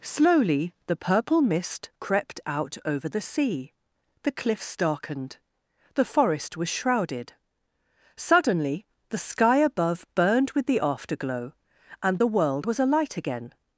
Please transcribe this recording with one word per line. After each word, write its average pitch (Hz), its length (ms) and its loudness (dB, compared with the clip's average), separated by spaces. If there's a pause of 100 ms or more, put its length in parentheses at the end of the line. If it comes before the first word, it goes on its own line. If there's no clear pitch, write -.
Slowly 208 720 2 (140)
the 175 80 0
purple 226 460 2
mist 185 580 -2
crept - 480 -4
out 147 280 -4 (100)
over 147 220 -2
the 208 140 -4
sea; 202 520 -4 (500)
the 285 80 0
cliffs - 440 -4
darkened; 151 680 -4 (560)
the 262 100 2
forest 180 520 0
was 165 120 -4
shrouded. 170 640 -4 (840)
Suddenly 180 680 2 (240)
the 208 100 -4
sky 233 380 2
above 175 580 0
burned 226 360 2
with 277 160 -2
the 262 120 2
afterglow, 131 720 -4 (500)
and 190 200 0
the 233 120 2
world 147 360 0
was 226 160 -2
alight 285 360 0
again. 123 380 -6 (240)